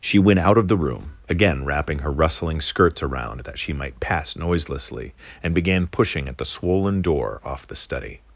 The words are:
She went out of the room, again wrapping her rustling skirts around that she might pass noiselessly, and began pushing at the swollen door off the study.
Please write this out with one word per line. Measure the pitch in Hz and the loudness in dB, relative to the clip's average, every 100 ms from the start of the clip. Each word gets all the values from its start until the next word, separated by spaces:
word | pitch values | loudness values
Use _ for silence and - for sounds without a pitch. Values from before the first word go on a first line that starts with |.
She | - 101 | 4 6
went | 98 95 | 6 6
out | 85 107 | 6 4
of | 95 | 4
the | |
room, | 101 73 53 50 - - | 2 0 -4 -12 -18 -6
again | 85 101 67 | 2 2 2
wrapping | 67 73 73 73 | -2 -2 -2 -4
her | 73 | -4
rustling | 71 80 - 82 80 | 2 2 2 -2 -2
skirts | - - 95 - | -2 4 4 4
around | 71 65 57 60 | -6 -6 -8 -10
that | 62 - | -12 -8
she | - | -6
might | 71 69 - | -6 -8 -8
pass | - 85 78 | -4 -2 -4
noiselessly, | - 82 87 71 69 - - - - - - | -6 -2 -2 -2 -8 -8 -10 -12 -16 -20 -6
and | 85 | 0
began | 85 87 92 | 0 2 0
pushing | 90 - 117 - 67 | 0 2 0 0 -6
at | 64 | -6
the | |
swollen | 67 - 87 95 98 98 | -2 -2 0 0 2 0
door | 87 73 55 52 | 0 0 -2 -8
off | 67 67 - | -10 -12 -8
the | |
study. | - - 64 52 - _ | -6 -4 -6 -10 -16 _